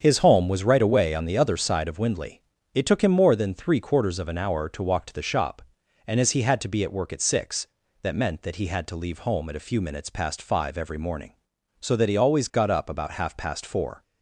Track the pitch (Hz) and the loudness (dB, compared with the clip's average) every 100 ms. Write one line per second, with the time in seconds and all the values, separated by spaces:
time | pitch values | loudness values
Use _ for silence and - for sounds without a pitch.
0 | 156 135 180 104 90 95 101 131 107 113 | 4 6 8 8 4 0 4 4 6 4
1 | 82 78 82 101 143 85 - 87 80 80 | 4 0 -2 0 2 0 0 0 -2 -2
2 | 117 90 71 - _ _ _ - - 202 | -4 -2 -8 -12 _ _ _ -4 2 4
3 | 202 185 185 107 101 92 - 143 - 143 | 4 6 4 4 0 -2 0 0 2 0
4 | 101 87 85 85 98 80 78 - 92 90 | 2 -2 -4 -4 -2 -2 -4 -4 -2 -2
5 | - - - 135 73 - - _ _ _ | -2 -8 -2 -2 -2 -6 -20 _ _ _
6 | - 113 127 143 117 131 98 104 92 95 | -4 0 2 0 0 0 -2 -2 -2 -4
7 | 87 - - 127 - - - _ _ _ | -6 -4 -2 -2 -4 -10 -10 _ _ _
8 | 95 78 120 82 87 85 92 92 80 85 | -4 -2 -2 -4 -8 -6 -4 -4 -6 -6
9 | 85 82 - 95 78 76 - 113 85 73 | -6 -6 -4 -4 -4 -10 -4 -4 -4 -6
10 | - - 80 - - 92 73 80 78 78 | -10 -6 -4 -6 -2 -2 -2 -6 -8 -6
11 | 82 78 - _ _ _ _ _ - 117 | -6 -6 -10 _ _ _ _ _ -4 2
12 | 110 101 127 151 120 120 104 82 - 78 | 2 4 4 2 0 0 2 0 -2 -8
13 | 76 - 80 - 85 71 - 101 71 - | -8 -6 -6 -6 -8 -8 -6 -4 -4 -8
14 | _ _ | _ _